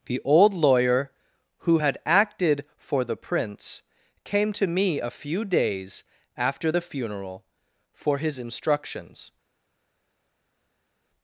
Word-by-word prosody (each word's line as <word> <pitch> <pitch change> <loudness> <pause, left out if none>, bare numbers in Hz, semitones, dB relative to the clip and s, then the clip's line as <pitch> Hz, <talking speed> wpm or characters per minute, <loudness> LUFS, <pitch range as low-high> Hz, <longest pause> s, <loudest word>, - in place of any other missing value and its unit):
The 125 +1 -3
old 180 +9 +7
lawyer 130 -4 +3 0.5
who 165 -2 +3
had 145 -3 0
acted 170 -5 +3
for 135 -3 -1
the - - -5
Prince 115 -12 -3 0.4
came 210 +1 +1
to 200 -1 0
me 180 -2 +1
a 120 - -4
few 155 - -4
days 95 - -1 0.3
after 155 +4 0
the 175 +2 +1
funeral 105 - -7 0.5
for 145 -1 -1
his 155 -3 -2
instructions. 145 +5 -3
145 Hz, 110 wpm, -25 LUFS, 125-175 Hz, 0.5 s, old